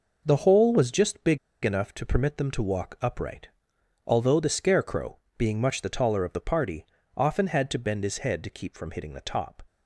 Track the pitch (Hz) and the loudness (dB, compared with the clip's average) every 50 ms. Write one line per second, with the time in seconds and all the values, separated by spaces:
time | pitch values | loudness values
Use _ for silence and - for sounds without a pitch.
0 | _ _ _ _ _ 151 147 139 - 190 190 208 226 233 233 202 135 123 - 185 | _ _ _ _ _ 2 2 4 6 6 6 8 6 6 4 2 2 2 2 0
1 | 208 - - - _ 165 160 139 _ _ _ _ - 107 98 95 104 - - - | 0 0 -2 -2 _ 0 0 0 _ _ _ _ -2 -2 0 0 -4 -4 -8 -12
2 | - - - 120 131 147 - - 139 139 - - 110 95 95 92 87 - - _ | -4 0 2 2 2 2 -2 -2 -4 -4 -2 -2 -2 0 -2 -2 -4 -8 -8 _
3 | - 123 - - 78 - - - - - _ _ _ _ _ _ _ _ _ _ | -6 -4 -4 -4 -8 -8 -8 -14 -20 -20 _ _ _ _ _ _ _ _ _ _
4 | _ - 117 120 117 131 143 165 160 143 - - - 190 190 160 - - - 90 | _ 0 0 2 4 4 2 4 2 0 -2 0 2 2 2 2 0 -2 -6 -6
5 | 64 - - _ _ _ _ - 120 110 107 107 123 135 - - - 98 - - | -6 -6 -12 _ _ _ _ -2 -2 0 0 0 0 0 -2 -2 -6 -6 -2 0
6 | 127 113 107 98 90 87 _ 87 - - 160 165 135 98 80 78 - _ _ _ | 0 0 0 0 -2 -2 _ -6 -4 -2 0 0 -2 -2 -6 -10 -12 _ _ _
7 | _ _ _ - 131 151 - - 196 180 - 147 135 139 - 123 120 107 107 104 | _ _ _ 0 0 0 2 0 -2 0 0 0 0 0 -4 -4 -2 -2 -2 -2
8 | 98 101 - - - 131 92 80 82 98 _ - - 90 _ - 87 80 - 87 | -4 -4 -4 -4 -4 -4 -4 -4 -6 -10 _ -10 -10 -10 _ -10 -12 -8 -8 -8
9 | 73 76 69 67 _ - - 113 78 - - - - _ _ _ _ | -10 -10 -12 -12 _ -6 -4 -4 -6 -6 -14 -20 -20 _ _ _ _